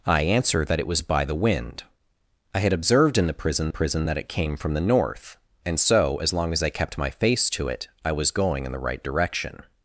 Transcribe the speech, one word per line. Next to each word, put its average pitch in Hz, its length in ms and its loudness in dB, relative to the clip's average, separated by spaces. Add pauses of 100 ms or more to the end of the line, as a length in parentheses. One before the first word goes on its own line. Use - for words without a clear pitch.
I 78 180 4
answer 87 420 2
that 80 140 0
it - 80 -4
was 80 140 -2
by 73 240 0
the 73 100 -2
wind. 85 480 -2 (680)
I - 60 0
had 101 140 2
observed 123 440 4
in 90 100 4
the 78 60 -2
prison 80 380 -2
prison 78 380 0
that 76 120 -2
it - 100 -8
came 78 280 -2
from 78 180 -4
the 76 60 0
north, 95 580 0 (260)
and 82 160 -2
so, 78 380 4
as 82 140 -2
long 85 200 0
as 82 100 0
I 78 80 0
kept - 280 -4
my 69 120 -2
face 117 400 0
to 69 180 -4
it, 62 200 -6 (160)
I 80 80 0
was 76 180 0
going 78 360 0
in 65 60 -6
the 67 60 -6
right 64 240 -6
direction. 71 600 -4 (200)